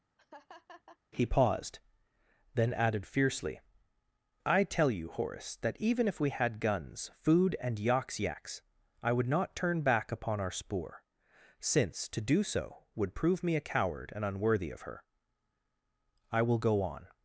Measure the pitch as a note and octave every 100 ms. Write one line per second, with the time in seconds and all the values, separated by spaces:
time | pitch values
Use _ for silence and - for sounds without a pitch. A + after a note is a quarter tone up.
0 | _ _ _ D4+ _ E4+ _ F4 - -
1 | _ - A#2+ - A#2+ F#2 - - _ _
2 | _ _ _ _ _ A#2+ A#2 - A2+ G#2+
3 | F#2+ C3+ C3+ - D#2+ - _ _ _ _
4 | _ _ _ _ C3+ F3+ G3 - D3 G2
5 | E2 - F#2+ - - - A2+ - A3 A#3+
6 | A3+ - C#3+ - A#2+ A2 A2+ G2 C2+ A1+
7 | - _ - E3+ F#3 - B2+ A2 G#2+ B2+
8 | - - F#2+ - - - _ _ _ _
9 | A#2+ A#2+ A#2+ D#3 F#3+ - F3 E3+ C#3 A2+
10 | - A#2 - G#2 F#2 - - G2 D#2+ -
11 | _ _ _ _ - _ - D3 G2 -
12 | - - A2 E3+ G3+ F#2 C2 - _ -
13 | F#2+ - E3 F#3 F3 D#3 - C3 F#2+ C#2+
14 | C2 G#2 G#2 G2 G#2+ G#2+ E2 - - G#1+
15 | _ _ _ _ _ _ _ _ _ _
16 | _ _ _ A2+ A#2+ A#2 A#2 G#2 F#2 C#2+
17 | - _